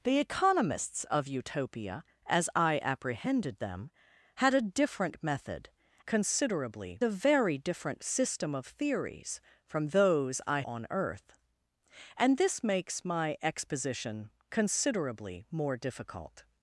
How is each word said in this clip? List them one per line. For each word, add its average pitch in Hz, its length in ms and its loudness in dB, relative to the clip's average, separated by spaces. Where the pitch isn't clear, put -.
The 262 140 4
economists 294 920 2
of 139 160 0
Utopia, 123 760 -4
as 170 300 2
I 160 260 4
apprehended 131 760 -2
them, 98 320 -6
had 262 180 4
a 269 60 6
different 202 600 0
method 139 480 -4
considerably 131 960 -2
a 240 60 2
very 214 500 2
different 151 440 -4
system - 520 0
of 131 100 -4
theories 214 760 -4
from 151 220 -2
those 147 580 4
I 143 180 0
on 117 240 -6
earth, 135 480 -4
and 262 220 4
this 370 240 2
makes 190 420 0
my 165 380 0
exposition 123 880 -4
considerably 139 1000 -2
more 147 260 0
difficult. 113 680 -8